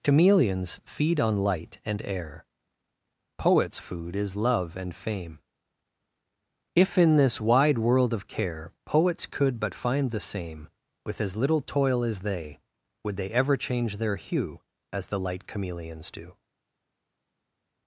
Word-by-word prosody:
Chameleons 140 - +4
feed 155 +1 0
on 110 -6 +2
light 100 -4 -2
and 105 -1 -3
air; 90 -6 -7 0.9
Poets' - - +3
food 85 0 -8
is 100 -1 -2
love 105 -6 0
and 90 -2 -7
fame; 95 -6 -6 1.4
If 185 +2 +4
in 165 -3 +7
this 135 -5 +4
wide 125 +6 +5
world 125 +2 +3
of 105 -3 -4
care 85 -4 -5
Poets 165 +3 +2
could 135 -5 0
but 105 -4 -3
find 130 +1 -1
the 110 - -3
same 80 -5 -5 0.4
With - - -6
as 100 -2 -2
little 140 +8 +2
toil 130 -3 +1
as 110 -5 -3
they, 90 -7 -5 0.4
Would 105 -2 -4
they 95 -1 -4
ever 135 +4 +3
change 120 -6 -2
their 110 -2 -1
hue 90 - -4 0.3
As - - -4
the 100 - -3
light 90 0 -5
chameleons 85 -5 -7
do. - - -14
105 Hz, 140 wpm, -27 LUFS, 95-130 Hz, 1.4 s, in